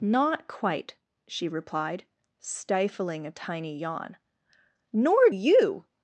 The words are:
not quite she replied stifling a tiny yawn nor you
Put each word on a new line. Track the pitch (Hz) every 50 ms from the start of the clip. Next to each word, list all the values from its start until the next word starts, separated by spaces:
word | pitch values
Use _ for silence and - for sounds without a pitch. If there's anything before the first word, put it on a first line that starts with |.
| 214
not | 202 226 254 285 311 320 - -
quite | - - - - 196 160 - - - - _ _ _ _ _ _
she | _ - - 175
replied | 165 143 160 156 - - 156 151 156 165 185 _ _ _ _ _ _ _ _
stifling | - - - - - - 196 190 196 202 - - 190 175 160 156 151
a | 151
tiny | 165 - - - 170 165 160 156 151
yawn | 147 165 165 165 - - - - _ _ _ _ _ _ _ _ _ _ _ _ _ _ _
nor | - 214 247 311 381 508 508 427
you | 247 185 196 277 392 523 233 151 85 - - _ _ _